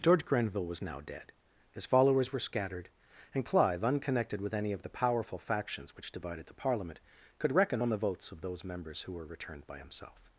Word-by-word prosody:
George 170 -1 +7
Grenville 110 -8 +2
was 85 +1 -5
now 80 -8 -6
dead: 70 - -11 0.4
his - - -4
followers 130 0 +6
were 135 - 0
scattered; 95 -6 -2 0.5
and - - +1
Clive, 90 +2 +4
unconnected 125 -5 +1
with 100 - -3
any 105 -1 -1
of 95 - -6
the - - -9
powerful 120 -3 0
factions 105 -2 -4
which - - -9
divided 85 -2 -8
the - - -19
Parliament, 105 - -2 0.4
could - - +1
reckon 120 -1 +4
on 120 0 +2
the 110 - +3
votes 100 -3 -2
of 80 - -14
those 90 -1 -6
members 90 -4 -6
who 95 - -9
were 85 -3 -8
returned 75 -1 -11
by - - -10
himself. - - -9
105 Hz, 200 wpm, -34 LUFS, 90-125 Hz, 0.5 s, George